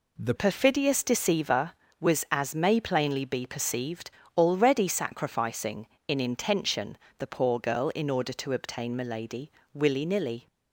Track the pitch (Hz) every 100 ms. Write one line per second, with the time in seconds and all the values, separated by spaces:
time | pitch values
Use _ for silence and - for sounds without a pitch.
0 | _ - 117 113 202 - 269 277 277 262
1 | - 240 - 165 147 127 165 _ _ _
2 | 165 156 - 143 139 156 175 226 - 175
3 | 147 135 135 127 123 143 - 120 135 170
4 | - - - - 170 185 240 277 185 -
5 | 165 - 147 - 113 - 110 110 - _
6 | - 139 123 123 - 202 - - 104 -
7 | - _ 135 - 127 120 117 117 139 -
8 | 147 131 123 123 143 127 - - 120 123
9 | 123 113 113 117 147 _ _ 147 147 135
10 | 160 202 139 117 _ _ _